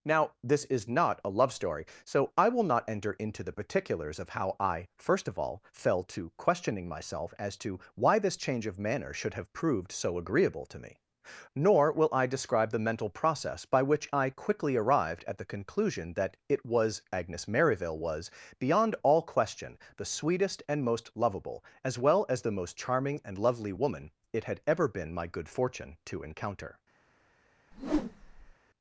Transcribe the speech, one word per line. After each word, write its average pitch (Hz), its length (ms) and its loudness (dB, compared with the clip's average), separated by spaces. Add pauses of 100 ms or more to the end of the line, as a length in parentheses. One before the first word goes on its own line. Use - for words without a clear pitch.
Now, 151 380 2
this 143 240 2
is 117 220 -2
not 123 360 2
a 101 60 -4
love 117 240 4
story, 80 320 -4 (200)
so - 300 2
I 190 140 6
will 240 140 2
not 127 260 2
enter 104 260 -2
into 110 300 -6
the 85 80 -6
particulars 80 680 -4
of - 120 -10
how 95 280 -4
I 92 280 0 (120)
first - 300 0
of 95 100 -6
all 73 240 -4 (120)
fell 92 300 2
to 85 340 -8
questioning 123 500 0
myself 82 500 -8
as 101 200 -6
to 95 200 -6 (180)
why 156 220 4
this 196 200 -2
change 120 280 -4
of 98 120 -6
manner 104 340 -2
should - 220 -6
have 98 180 -10
proved 110 400 -2
so 90 260 -2
agreeable 87 480 0
to - 120 -14
me; 58 240 -16 (520)
nor 151 380 6
will 156 220 4
I 127 120 4
describe 120 440 0
the 110 160 0
mental 110 240 -2
process - 560 -2
by 131 160 4
which 147 320 2
I 135 160 2
quickly 143 480 -2
arrived 101 500 2
at - 80 -6
the - 160 -10
conclusion 98 600 -4
that 95 240 -2 (100)
it 143 160 2
was 113 380 2 (100)
Agnes 87 340 -6
Merrivale 101 520 2
was, 80 320 -4 (280)
beyond 196 440 2
all 151 200 6
question, - 540 -2 (220)
the 101 80 -6
sweetest 180 600 -2
and 147 160 0
most 117 320 0
lovable, 90 480 -2 (220)
as 127 140 -2
well 151 320 4
as 127 100 0
the 113 120 0
most 92 260 -4
charming 135 480 -2
and 98 120 -10
lovely 110 360 0
woman 90 400 -2 (200)
it 113 120 -2
had 104 240 -6
ever 160 180 2
been 90 260 -6
my 85 140 -4
good 85 220 -8
fortune 127 580 -4
to 87 160 -8
encounter. 80 580 -10 (2000)